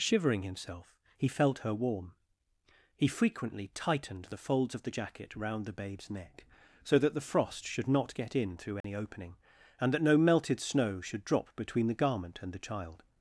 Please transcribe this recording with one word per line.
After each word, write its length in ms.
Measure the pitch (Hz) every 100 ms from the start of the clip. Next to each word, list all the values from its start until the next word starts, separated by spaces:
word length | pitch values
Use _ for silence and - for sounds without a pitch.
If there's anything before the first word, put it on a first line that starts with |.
Shivering 400 | - 226 156 104
himself, 560 | 95 92 - 90 - _ _ _
he 100 | 131
felt 400 | - 143 131 113
her 80 |
warm. 400 | 107 123 101 90 _ _ _ _ _ _ _ _ _
He 120 | 143
frequently 640 | - 233 - 113 104 98
tightened 520 | - - 147 - 95 90
the 120 | 104
folds 380 | - 135 127
of 80 | 117
the 80 | -
jacket 440 | 120 104 - 104
round 300 | - 107 110
the 80 | 104
babe's 380 | 104 98 98 -
neck, 340 | 98 85 - - - - _
so 140 | - 143
that 160 | 147
the 60 | 156
frost 460 | - 185 117 - -
should 220 | - 127
not 240 | 139 120
get 240 | - 110 135
in 220 | 104 85
through 180 | - 101
any 180 | 101
opening, 420 | 101 107 - 87 87 _ _ - _
and 140 | 127
that 80 | 151
no 160 | 151 151
melted 420 | 170 165 147 131
snow 400 | - 143 110 95
should 240 | - 110
drop 320 | - 143 - -
between 300 | 110 123 113
the 80 |
garment 460 | 113 143 113 87 -
and 100 | 92
the 60 | 92
child. 460 | - 107 85 82 _ _